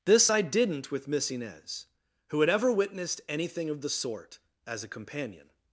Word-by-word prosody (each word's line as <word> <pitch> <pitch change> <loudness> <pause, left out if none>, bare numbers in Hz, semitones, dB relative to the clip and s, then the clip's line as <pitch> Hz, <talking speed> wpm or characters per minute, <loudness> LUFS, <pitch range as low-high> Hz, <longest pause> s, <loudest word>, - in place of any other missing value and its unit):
This 220 +3 +9
I 215 -1 +5
didn't 170 - 0
with 140 0 -5
Miss 145 -1 +1
Inez, 120 -6 -8 0.4
who 150 - -2
had 155 - +6
ever 245 +5 +4
witnessed 195 -5 -1
anything 165 +1 -3
of 150 -1 -5
the 145 - -4
sort, - - -4 0.3
as - - -7
a - - -15
companion. 105 - -9
155 Hz, 180 wpm, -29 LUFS, 140-200 Hz, 0.4 s, This